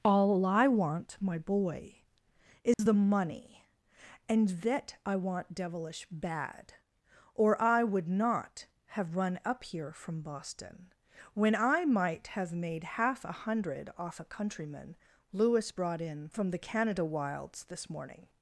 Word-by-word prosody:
All 200 -2 +6
I 220 +7 +7
want, 180 - +1
my 185 -4 -1
boy, 185 0 -2 0.7
is 235 -2 +4
the 225 0 +6
money, 205 +4 +2 0.7
and 225 -1 +5
that 245 +6 -1
I 200 0 0
want 185 -1 -4
devilish 170 -3 -7
bad, 160 -2 -6 0.6
or 215 -1 +5
I 235 +1 +6
would 195 -6 0
not 220 +6 0 0.3
have 185 -4 -3
run 185 -1 0
up 250 +1 -2
here 155 -6 -8
from 160 0 -9
Boston, 180 +6 -12 0.4
when 215 +1 +4
I 265 +10 +4
might 180 - +2
have 185 -4 -5
made 170 0 -5
half 255 +3 +1
a - - -6
hundred 220 -5 -4
off 175 -1 -8
a - - -10
countryman 170 -4 -8 0.4
Lewis 225 +2 +4
brought 170 -2 -3
in 155 -2 -7
from 195 +1 -2
the 180 - -4
Canada 220 -5 0
wilds 150 -3 -5
this - - -10
morning." - - -11
190 Hz, 145 wpm, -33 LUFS, 170-220 Hz, 0.7 s, I